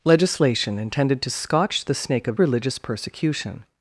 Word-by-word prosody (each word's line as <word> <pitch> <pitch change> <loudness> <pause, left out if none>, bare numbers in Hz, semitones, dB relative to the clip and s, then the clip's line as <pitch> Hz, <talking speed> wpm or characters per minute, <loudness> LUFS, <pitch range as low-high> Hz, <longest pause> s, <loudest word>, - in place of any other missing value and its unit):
Legislation, 160 - +3
intended 135 +4 0
to 130 - -2
scotch 160 - 0
the 140 - 0
snake 130 -3 -2
of 120 - -2
Religious 130 0 +1
persecution. 130 - -5
135 Hz, 140 wpm, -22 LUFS, 120-155 Hz, -, Legislation